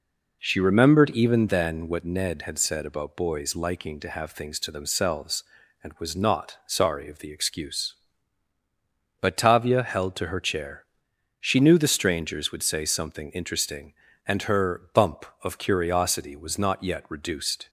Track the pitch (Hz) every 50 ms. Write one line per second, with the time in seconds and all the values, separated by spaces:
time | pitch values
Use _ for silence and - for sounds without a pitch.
0 | _ _ _ _ _ _ _ _ - - - 98 92 95 95 113 127 143 151 151
1 | 147 147 - 113 117 117 120 117 113 101 98 90 85 82 80 80 82 82 87 87
2 | 85 87 90 92 95 90 82 76 - - 78 76 - - 82 78 76 76 - 76
3 | 73 71 _ - 90 85 78 73 73 71 - 85 85 87 90 - - 80 76 73
4 | 76 78 - 82 78 76 - - 78 76 76 - - - 78 73 73 - - -
5 | 98 90 78 73 69 - - - - _ _ _ _ _ _ _ - 78 - _
6 | 85 80 80 92 101 110 92 76 - - - _ _ - - - 95 85 76 71
7 | 69 76 73 - - 76 76 - - - - 85 76 71 - - - - - _
8 | _ _ _ _ _ _ _ _ _ _ _ _ _ _ _ _ _ _ _ _
9 | _ _ _ _ - 95 - - - 113 117 117 117 123 123 127 120 - - 95
10 | 92 95 92 - 107 101 95 90 - - - 80 71 71 73 - _ _ _ _
11 | _ _ _ _ _ _ _ _ - - - 131 135 156 170 170 151 - - -
12 | - 98 87 82 80 - 78 76 76 - - 80 - - - 78 78 - - -
13 | 82 76 - - 76 71 - 90 80 - - - - - 76 71 71 73 _ _
14 | _ _ _ _ _ - 98 98 - - 104 101 95 90 87 - - _ _ 113
15 | 104 85 73 - - - _ _ - 92 - _ - - 101 90 85 85 90 90
16 | 90 87 - 90 78 71 71 73 85 82 - - 101 98 95 - - 92 82 78
17 | _ _ 80 76 - 87 80 69 - - - - - _